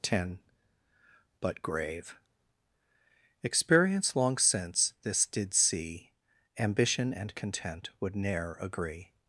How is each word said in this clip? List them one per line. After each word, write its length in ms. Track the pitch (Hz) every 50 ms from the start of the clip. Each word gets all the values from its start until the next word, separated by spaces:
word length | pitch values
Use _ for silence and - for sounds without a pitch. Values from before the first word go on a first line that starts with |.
Ten 380 | - - 117 95 90 92 90 92 _ _ _ _ _ _ _ _ _ _ _ _ _ _ - _ _ _ _ _
But 220 | - 92 85 -
grave 560 | - - 82 80 78 78 80 87 - - - - _ _ _ _ _ _ _ _ _ _ _ _ _ _ _ _ _ _ _ _ _ _ _ _ -
Experience 720 | - - - - - 165 165 180 190 196 196 190 - -
long 220 | 135 127 127 131
since 560 | - - - - 101 90 87 87 - - - - _
this 240 | _ 110 95 - -
did 280 | - - 110 101 95 -
see, 580 | - - - - 85 82 82 82 85 - _ _ _ _ _ _ _ _ _ _
Ambition 560 | - 113 107 104 110 120 - - - 123 127 131
and 200 | 92 104 107 -
Content 540 | - - 104 90 - - 90 80 85 - - _ _
would 160 | 98 95 98
ne'er 420 | 101 98 101 98 85 85 85 82 -
agree. 540 | 95 95 - - 87 80 78 85 87 _ _ _ _